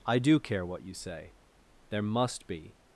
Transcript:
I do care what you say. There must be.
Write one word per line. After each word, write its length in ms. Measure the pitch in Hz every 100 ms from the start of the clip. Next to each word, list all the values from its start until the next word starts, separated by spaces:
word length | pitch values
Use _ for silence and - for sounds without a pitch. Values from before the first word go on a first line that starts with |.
I 120 | - 123
do 220 | 131 156
care 260 | - 98
what 180 | 90 90
you 100 | 87
say. 400 | 92 - 80 - - _ _ _ - -
There 120 | 107
must 460 | 104 113 123 - -
be. 280 | 85 78 - _